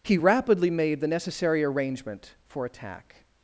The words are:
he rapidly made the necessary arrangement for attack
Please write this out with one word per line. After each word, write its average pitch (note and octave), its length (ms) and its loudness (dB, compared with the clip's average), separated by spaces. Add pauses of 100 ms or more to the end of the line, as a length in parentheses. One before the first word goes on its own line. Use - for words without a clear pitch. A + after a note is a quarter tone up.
he G3 140 2
rapidly F#3 540 4
made D#3 320 0
the D#3 60 -2
necessary D#3+ 560 -2
arrangement C3+ 720 -6 (100)
for B2+ 200 -8
attack - 600 -16 (180)